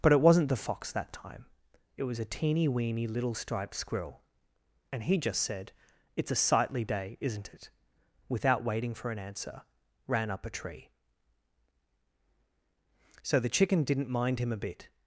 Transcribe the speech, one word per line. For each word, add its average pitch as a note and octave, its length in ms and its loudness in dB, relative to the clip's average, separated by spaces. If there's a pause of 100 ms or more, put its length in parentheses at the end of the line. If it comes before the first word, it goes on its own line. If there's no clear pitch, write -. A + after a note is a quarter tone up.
But D3+ 100 8
it C#3+ 100 8
wasn't E3 280 8
the C3+ 60 2
fox - 360 -6
that - 220 -4
time; - 320 -14 (500)
it - 80 -4
was B2 160 -4
a A2+ 60 -2
teeny D#3 420 0
weeny A#2 400 0
little A#2+ 280 -2
striped G2+ 400 -4
squirrel, - 480 -6 (720)
and A#2 120 -4
he F3+ 140 2
just A2+ 240 -2
said, F#2+ 300 -6 (440)
'It's - 160 -4
a B2 40 0
sightly A#2+ 480 2
day, G2+ 360 -4
isn't G#2 340 -4
it?' - 160 -20 (580)
without B2 360 2
waiting A#2 300 -2
for A#2 160 -6
an A2 80 -6
answer, G2+ 440 -10 (440)
ran A2+ 240 0
up F#2+ 160 -6
a A#2 40 -6
tree. - 400 -10 (2250)
So - 160 0
the A#2+ 120 0
chicken F#3 340 2
didn't B2+ 240 0
mind B2 300 0
him A#2+ 140 -2
a A2+ 40 -2
bit. G2+ 320 -8 (180)